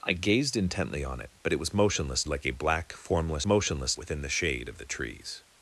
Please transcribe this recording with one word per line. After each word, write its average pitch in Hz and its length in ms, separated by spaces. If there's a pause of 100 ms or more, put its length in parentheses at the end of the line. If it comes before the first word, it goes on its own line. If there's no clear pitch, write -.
I 98 100
gazed 104 440
intently 90 460
on 65 180
it, - 80 (140)
but - 100
it 73 60
was - 140
motionless 90 540
like 73 180
a 67 60
black, 78 400
formless 80 540
motionless 101 540
within 73 260
the 69 80
shade 65 380
of 58 120
the - 60
trees. - 580 (180)